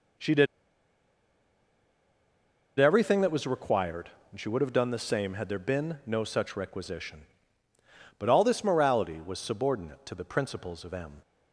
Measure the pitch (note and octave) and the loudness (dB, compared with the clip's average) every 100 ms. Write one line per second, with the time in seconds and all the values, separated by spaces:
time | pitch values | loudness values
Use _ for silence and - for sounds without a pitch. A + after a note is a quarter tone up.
0 | _ _ - D3 C#3+ _ _ _ _ _ | _ _ 2 4 4 _ _ _ _ _
1 | _ _ _ _ _ _ _ _ _ _ | _ _ _ _ _ _ _ _ _ _
2 | _ _ _ _ _ _ _ - C#3+ G#3 | _ _ _ _ _ _ _ 4 6 6
3 | G#3+ G3+ F#3 D#3 C3+ B2+ - G#2 F2+ E2 | 4 2 2 0 -2 -4 0 0 0 -6
4 | - - _ G#2 G#2+ B2 C#3 B2 B2 A#2 | -12 -20 _ -10 -4 -2 2 2 0 -4
5 | - A2+ G2 G2 G2+ G2+ F#2+ C#3 D#3 D3+ | -2 -2 -2 -4 -6 -4 -2 -2 -2 -8
6 | - A2 G#2+ A#2 G2+ - F#2+ - F2 E2 | -4 -4 0 -2 -2 -6 -8 -8 -8 -10
7 | - D2+ D2+ _ _ _ _ _ _ - | -10 -14 -20 _ _ _ _ _ _ -20
8 | - _ G#2 C#3+ A3 A#3 G#3 E3 C#3 A#2+ | -20 _ 4 6 6 2 2 4 4 2
9 | F2 D#2+ E2 F#2 - G#2+ C3+ B2 E2 C#2+ | 0 -6 -10 -10 -6 -2 -2 -2 -6 -14
10 | - F2+ F2+ - C3+ - F2+ E2+ F2 F2+ | -14 -12 -4 -4 -4 -8 -10 -12 -10 -10
11 | E2 C#2+ _ _ _ | -10 -16 _ _ _